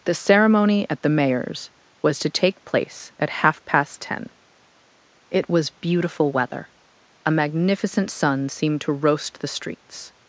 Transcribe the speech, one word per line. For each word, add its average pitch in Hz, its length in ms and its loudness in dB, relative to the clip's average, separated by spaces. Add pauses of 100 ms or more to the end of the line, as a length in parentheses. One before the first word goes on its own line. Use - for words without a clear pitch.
The 175 100 0
ceremony 208 720 4
at - 140 -6
the 147 60 2
mayor's 139 600 0 (340)
was 151 160 2
to 156 100 -2
take - 340 0
place - 560 -4
at - 220 -4
half - 240 2
past - 340 0
ten. - 300 -10 (1000)
It 185 180 0
was 165 220 0
beautiful 170 600 0
weather, 131 380 -4 (560)
a 156 60 0
magnificent 170 800 0
sun 139 380 0
seemed 151 340 -2
to - 100 -2
roast 147 480 -2
the 151 80 -8
streets. - 640 -12 (180)